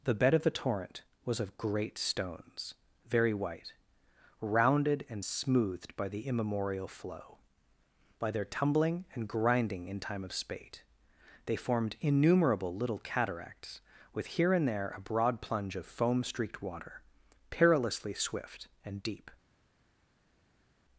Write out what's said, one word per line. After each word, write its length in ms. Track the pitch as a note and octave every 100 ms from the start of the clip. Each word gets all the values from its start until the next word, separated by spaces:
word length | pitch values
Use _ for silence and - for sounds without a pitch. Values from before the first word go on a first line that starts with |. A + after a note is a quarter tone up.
The 120 | -
bed 180 | G#2+ C3
of 80 | D#3
the 100 | D#3+
torrent 520 | - C3 G2+ F#2 - _ _
was 140 | - A#2
of 200 | G2 -
great 360 | A2 G#2 G#2+ -
stones, 720 | - - F#2 E2 - - - - _ _
very 300 | - A#2 A#2
white, 380 | G#2 F#2 E2 - - _ _ _ _ - _
rounded 640 | G#2+ A2+ A#2+ C#3+ D3 C#3+ -
and 140 | G#2+
smoothed 720 | - - C#3 B2+ G#2 F2+ - -
by 100 | G2
the 180 | G#2 C3
immemorial 640 | A#2+ G#2+ G#2 G2 F#2+ F#2
flow, 520 | - F#2 E2 - - _ _ _ _ _ _ _ _
by 120 | A2+
their 140 | G#2+
tumbling 640 | G2+ - C#3+ D3+ D#3+ F3 F#3
and 120 | B2 G#2+
grinding 600 | A2+ A2+ B2 A2 F#2+ F2
in 120 | G2
time 240 | - G2+
of 120 | F#2
spate; 480 | - - - - - _ _ _ _ - - -
they 100 | A2+
formed 400 | - A#2+ A2 -
innumerable 760 | D#3 C#3+ D3+ F#3 D#3 G2+ F#2 F#2
little 220 | B2 G2+
cataracts, 800 | - B2+ A2 E2+ F2 - - - _ - -
with 140 | G#2+ -
here 260 | - E3+
and 160 | F#3 C#3+
there 240 | G#2 G2
a 80 | -
broad 400 | F#2+ A2+ A#2 A#2
plunge 340 | - A2 G2
of 120 | F#2 -
foam 360 | - A#2+ B2
streaked 380 | A#2+ - G#2+ -
water, 400 | G2 E2+ - - - _ _ _ _
perilously 640 | - E3+ D#3 A#2 - G#2
swift 540 | G2 - G#2+ - - - _
and 180 | G#2+ G2
deep. 280 | A2 G2 - - _ _ _ _ _ _ _ _ _ _ _ _ _ _ _